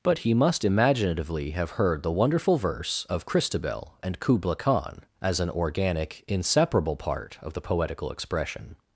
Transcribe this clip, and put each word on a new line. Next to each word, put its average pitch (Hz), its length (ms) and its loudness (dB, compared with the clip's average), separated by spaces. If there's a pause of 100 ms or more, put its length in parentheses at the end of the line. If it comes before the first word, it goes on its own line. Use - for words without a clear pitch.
But 107 160 2
he 113 140 2
must 135 320 4
imaginatively 92 840 2
have 85 200 -2
heard 85 300 2
the 82 100 0
wonderful 147 460 2
verse - 520 -4
of 90 160 -2
Christabel - 760 -2
and 92 180 -6
Kubla 92 360 2
Khan, - 460 -2 (200)
as 90 180 0
an 87 100 0
organic, 85 760 -2
inseparable 95 680 0
part - 460 -6
of 78 120 -10
the - 80 -6
poetical 80 500 -2
expression. - 680 -6 (180)